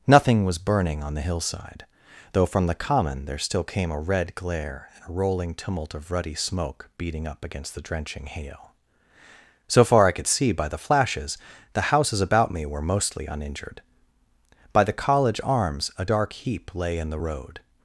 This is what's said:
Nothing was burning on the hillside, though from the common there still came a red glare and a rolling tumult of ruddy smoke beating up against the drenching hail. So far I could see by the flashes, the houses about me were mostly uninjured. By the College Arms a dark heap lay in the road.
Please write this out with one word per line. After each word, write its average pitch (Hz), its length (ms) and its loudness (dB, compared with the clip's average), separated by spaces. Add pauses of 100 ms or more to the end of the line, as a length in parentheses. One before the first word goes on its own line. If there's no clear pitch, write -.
Nothing 123 380 8
was 90 120 0
burning 87 460 0
on 73 100 -6
the 76 80 -2
hillside, - 640 -6 (460)
though 92 140 6
from 92 220 2
the 85 60 0
common 73 520 0
there 71 120 -6
still - 260 -2
came 90 280 -2
a 73 80 -4
red 87 340 -2
glare 78 640 -6
and - 140 -18
a 85 40 -10
rolling 92 400 -2
tumult 82 400 -6
of 76 160 -12
ruddy 80 260 -4
smoke - 640 -6
beating 80 300 -6
up - 160 -10
against 71 320 -10
the 73 60 -10
drenching 76 440 -8
hail. 71 460 -14 (960)
So 120 160 6
far 104 240 8
I 87 60 2
could - 140 -6
see 127 240 0
by 78 160 -2
the 80 100 -6
flashes, 127 600 0 (360)
the 101 160 -2
houses 135 320 2
about 107 280 4
me 80 160 -4
were 73 160 -6
mostly 90 440 -2
uninjured. 73 560 -10 (920)
By 104 120 6
the 101 100 2
College 139 500 2
Arms 90 540 0
a 95 80 -4
dark 107 300 0
heap - 420 -6
lay 87 220 -2
in 80 120 -4
the 78 100 -4
road. 78 440 -6 (220)